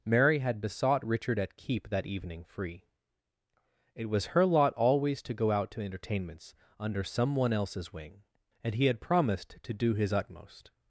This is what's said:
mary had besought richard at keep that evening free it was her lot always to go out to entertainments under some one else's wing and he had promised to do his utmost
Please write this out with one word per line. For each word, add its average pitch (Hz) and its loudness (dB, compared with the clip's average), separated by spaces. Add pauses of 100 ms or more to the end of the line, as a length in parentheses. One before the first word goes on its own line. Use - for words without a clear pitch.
mary 135 4
had 120 -2
besought 131 0
richard 113 0
at 95 -4
keep - -4
that 95 -2
evening 92 -8
free 87 -10 (1120)
it 113 -6
was 107 0
her 180 4
lot 156 4
always 139 2
to - -8
go 110 2
out 104 0
to 113 -8
entertainments 92 -6 (240)
under 104 -2
some 131 -2
one 127 2
else's 101 -4
wing 80 -14 (400)
and 110 -2
he 131 2
had 123 2
promised 139 0
to 117 -6
do 117 2
his 101 0
utmost 87 -6 (180)